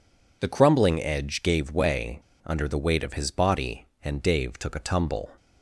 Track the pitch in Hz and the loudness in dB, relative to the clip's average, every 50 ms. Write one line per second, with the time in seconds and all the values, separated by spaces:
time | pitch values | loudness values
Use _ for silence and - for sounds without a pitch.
0 | _ _ _ _ _ _ _ _ - - - - 139 147 156 131 107 90 82 80 | _ _ _ _ _ _ _ _ -6 -6 4 6 6 6 8 6 6 4 4 2
1 | - 73 76 71 69 71 - - - 87 85 80 69 67 73 85 73 82 71 62 | -2 -2 -2 -2 -4 -4 -6 -2 0 2 2 2 0 -2 -2 0 0 2 0 -2
2 | 58 58 62 - _ _ _ _ _ - 82 76 73 71 71 73 71 82 82 78 | -4 -8 -10 -14 _ _ _ _ _ -6 -4 -4 -2 -2 -2 -2 0 0 0 0
3 | - 67 - 78 71 67 - - 90 95 95 76 65 62 55 - - _ _ _ | -2 -4 -6 -6 -6 -6 0 0 2 2 2 0 -2 -6 -8 -10 -16 _ _ _
4 | - 73 71 71 - 92 85 73 64 60 62 - - 82 - - - - 92 90 | -8 -6 -6 -2 0 0 2 2 0 -4 -8 -8 -10 -8 -8 -8 -6 -2 -2 0
5 | 85 73 58 50 50 - - _ _ _ _ _ | 0 0 -2 -6 -8 -10 -16 _ _ _ _ _